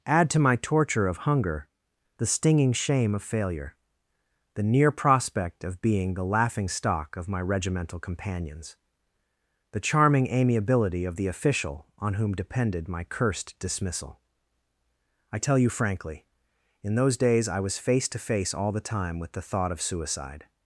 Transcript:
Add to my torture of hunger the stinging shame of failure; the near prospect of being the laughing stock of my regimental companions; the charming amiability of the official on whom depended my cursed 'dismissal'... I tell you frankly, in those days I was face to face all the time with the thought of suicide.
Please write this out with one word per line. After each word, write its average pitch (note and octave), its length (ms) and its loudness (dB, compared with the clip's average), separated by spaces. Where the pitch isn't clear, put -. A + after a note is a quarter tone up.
Add D#3 260 4
to D#3 80 2
my C3 160 6
torture C#3 520 0
of F2+ 100 -2
hunger F#2 500 0
the A#2+ 80 -2
stinging D3 480 4
shame A#2+ 400 0
of G2+ 80 -2
failure; F2+ 540 -4
the G#2+ 80 -2
near C3 260 4
prospect B2 760 0
of F#2 180 -8
being F#2+ 340 0
the F#2 80 -4
laughing G#2+ 440 0
stock E2+ 480 -4
of F2 120 -8
my F#2+ 120 -4
regimental F#2 600 -2
companions; E2+ 760 -8
the G#2+ 60 -4
charming D3 460 6
amiability A2+ 800 2
of F2 120 -4
the G2 100 0
official F2 580 -2
on G2+ 160 -2
whom G#2 180 0
depended F#2 540 -2
my F2 160 -6
cursed - 560 -4
'dismissal'... - 600 -6
I A2 60 -6
tell C3+ 220 2
you B2 100 6
frankly, F#2 560 -4
in G#2 140 -2
those B2+ 200 4
days A#2 320 2
I F#2+ 120 -2
was G2 180 -4
face B2+ 320 0
to A#2 100 -8
face G2+ 360 -2
all G2+ 160 0
the G#2 100 -2
time F2 380 -4
with E2 140 -8
the F#2 80 -8
thought F2+ 300 -2
of E2+ 80 -6
suicide. D2 680 -6